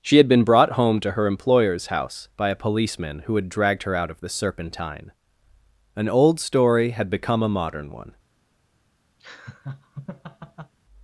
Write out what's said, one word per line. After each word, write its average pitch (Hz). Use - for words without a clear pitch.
She -
had 143
been 123
brought 117
home 113
to 101
her 104
employer's 101
house 73
by 101
a 98
policeman 104
who 110
had 92
dragged 101
her 95
out 87
of 82
the 87
Serpentine. 82
An 107
old 147
story 120
had 107
become 110
a 110
modern 78
one. -